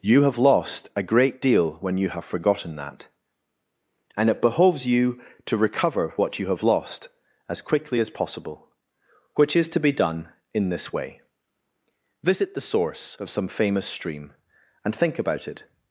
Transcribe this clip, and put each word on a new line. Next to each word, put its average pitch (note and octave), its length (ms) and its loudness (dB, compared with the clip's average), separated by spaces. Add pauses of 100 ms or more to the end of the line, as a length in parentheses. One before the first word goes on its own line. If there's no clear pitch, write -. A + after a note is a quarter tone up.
You A#2+ 200 6
have B2 160 0
lost A#2+ 560 2
a G2+ 80 -2
great A#2+ 400 2
deal F#2+ 400 4
when F#2 180 -2
you F#2+ 120 0
have E2+ 140 -10
forgotten F2 520 -2
that, C#2+ 320 -12 (1080)
and A2 140 2
it G#2+ 100 -2
behoves C#3 460 2
you B2 320 2 (280)
to A#2 100 0
recover G#2+ 580 0
what F#2+ 240 0
you G2 80 -4
have F#2 160 -2
lost G#2 460 0 (400)
as F#2 120 -4
quickly D3 400 -2
as G#2+ 120 0
possible, - 580 -8 (680)
which D3 200 4
is E3 120 2
to E3 100 -2
be D3 120 2
done E2 380 -2 (240)
in G2+ 160 0
this F2 240 -4
way: C#2 280 -8 (1000)
Visit F#3+ 300 0
the - 80 -6
source - 580 -2
of F#2+ 120 -8
some F#2+ 160 -2
famous G2 400 0
stream D2+ 460 -8 (520)
and A2+ 100 -2
think E3 220 -2
about E2+ 300 -4
it. - 160 -12 (280)